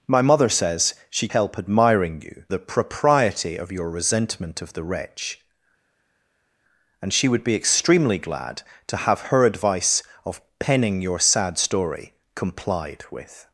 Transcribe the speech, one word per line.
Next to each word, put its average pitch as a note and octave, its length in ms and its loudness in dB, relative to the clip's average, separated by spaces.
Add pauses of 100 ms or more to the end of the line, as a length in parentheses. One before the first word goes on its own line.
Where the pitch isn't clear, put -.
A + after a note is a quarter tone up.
My C3 140 4
mother C#3 280 6
says E2+ 440 0 (160)
she - 180 -4
help G#2 300 0
admiring G2+ 640 2
you - 260 -20
the F#2+ 100 -2
propriety A#2 960 0
of F2 160 -8
your F2 180 -4
resentment E2+ 720 -4
of E2+ 120 -14
the E2 100 -8
wretch; - 560 -8 (1600)
and F#2+ 120 -4
she - 140 2
would A#2+ 160 2
be A#2 120 2
extremely C#3+ 640 2
glad C2+ 440 -8 (260)
to G2+ 100 -6
have G#2 240 2
her C3 240 4
advice F#2+ 580 0 (220)
of F2+ 160 -10 (180)
penning A2 420 0
your F2+ 180 -4
sad F#2 380 0
story - 560 -2 (220)
complied E2+ 760 -6
with. - 440 -16